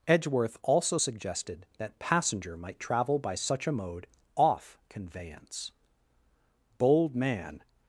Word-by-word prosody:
Edgeworth 145 -9 +3
also 170 +5 +3
suggested 135 - -3
that 110 0 -9
passenger 105 - 0
might 90 +3 -12
travel 125 +4 0
by 145 - -5
such 135 +1 -2
a 160 - 0
mode 90 -9 -7 0.3
off - - +3
conveyance. 90 -5 -11 1.1
Bold 145 +3 +5
man! 110 - -3
120 Hz, 115 wpm, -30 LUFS, 95-145 Hz, 1.1 s, Bold